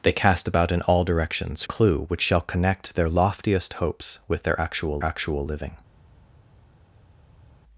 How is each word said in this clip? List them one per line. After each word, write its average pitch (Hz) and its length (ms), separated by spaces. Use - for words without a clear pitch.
They 92 80
cast - 360
about 85 240
in 87 120
all 90 200
directions 82 600
clue 80 440
which - 160
shall 90 180
connect - 540
their 82 160
loftiest 95 640
hopes - 520
with - 160
their - 180
actual 78 440
actual 73 420
living. 76 320